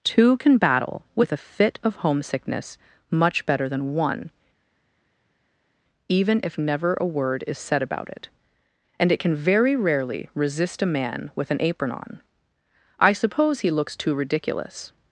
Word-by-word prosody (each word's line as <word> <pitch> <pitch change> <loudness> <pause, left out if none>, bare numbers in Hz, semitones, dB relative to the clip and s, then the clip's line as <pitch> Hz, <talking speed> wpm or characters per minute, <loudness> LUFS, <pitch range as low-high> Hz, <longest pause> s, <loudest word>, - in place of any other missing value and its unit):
Two 240 +3 +6
can 275 0 +6
battle - - +1
with 240 -6 +2
a 150 - -1
fit 205 +8 0
of 220 -3 -1
homesickness 145 -6 -3 0.3
much 165 +1 +2
better 135 -3 0
than 135 +1 -4
one, 155 -2 -2 1.8
even 195 +4 +3
if 170 - -5
never 155 +4 0
a - - -1
word 135 -6 -2
is - - -5
said - - -1
about - - -6
it. - - -14 0.7
And 175 0 +4
it - - +3
can 170 -4 0
very 210 - +3
rarely 150 - -1
resist 150 +6 -2
a 185 -4 +1
man 135 0 -4
with 140 - -5
an 150 - 0
apron 160 -5 -1
on. - - -12 0.8
I 190 +2 +7
suppose 290 +7 +1
he 185 - +1
looks 150 -2 -2
too 155 - -1
ridiculous. 140 +2 -4
165 Hz, 155 wpm, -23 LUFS, 145-200 Hz, 1.8 s, I